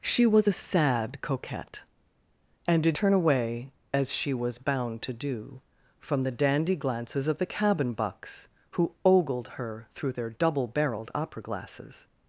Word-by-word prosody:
She 240 - +5
was 215 -2 +6
a 205 - +6
sad 135 - +1
coquette; 135 -3 -6 0.8
and 165 -2 +4
did 165 -2 +3
turn 200 +5 +3
away, 130 -8 +2 0.2
as 140 -2 +2
she 140 - +1
was 120 -1 -3
bound 125 -3 -2
to 130 - -2
do, 130 0 -6 0.4
from 140 -3 -1
the 130 - 0
dandy 145 +8 +2
glances 135 0 -3
of 155 - +1
the 185 - 0
cabin 190 - +1
bucks, 105 -3 -6 0.2
who 170 -1 0
ogled 165 -10 +4
her 115 -2 -8
through 135 -3 -3
their 120 -2 -5
double 140 +2 +1
barreled 120 -3 -2
opera - - -4
glasses. - - -10
135 Hz, 155 wpm, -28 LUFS, 120-160 Hz, 0.8 s, was